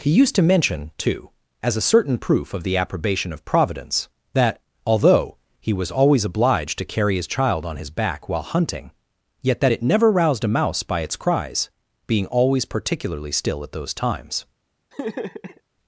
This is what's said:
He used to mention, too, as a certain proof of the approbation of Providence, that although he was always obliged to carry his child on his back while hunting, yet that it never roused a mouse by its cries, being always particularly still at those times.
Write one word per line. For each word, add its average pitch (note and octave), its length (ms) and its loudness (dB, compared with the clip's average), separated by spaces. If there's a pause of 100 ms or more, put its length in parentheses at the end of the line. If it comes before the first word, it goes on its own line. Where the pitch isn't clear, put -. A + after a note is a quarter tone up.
He - 80 0
used A#3+ 240 4
to E3+ 180 4
mention, D#2+ 460 0
too, D2 320 -2 (320)
as A2+ 160 0
a A2 100 -2
certain C#3+ 300 4
proof G#2+ 380 0
of F2 80 -6
the F#2 120 0
approbation F#2 560 -2
of D2+ 140 -12
Providence, E2+ 640 -2 (240)
that B2 260 2 (240)
although A2+ 540 4 (220)
he - 140 -2
was F#2 180 -2
always C3+ 340 4
obliged G#2 540 0
to - 120 -6
carry G#2 260 0
his F2 100 -4
child F#2+ 400 -2
on D#2+ 80 -6
his D2 160 -10
back F2 360 -4
while E2 140 -2
hunting, D#2 480 -2 (540)
yet B2+ 180 0
that C3 120 4
it A#2 120 -2
never G#3 260 4
roused E3 360 2
a G#2 80 0
mouse A#2+ 300 -2
by F2 180 -2
its D#2 160 -6
cries, E2+ 520 -2 (380)
being G2+ 200 0
always C3 360 2
particularly E2 720 -6
still D2+ 280 -2
at C#2+ 120 -10
those C#2+ 200 -8
times. D2+ 520 -6 (1400)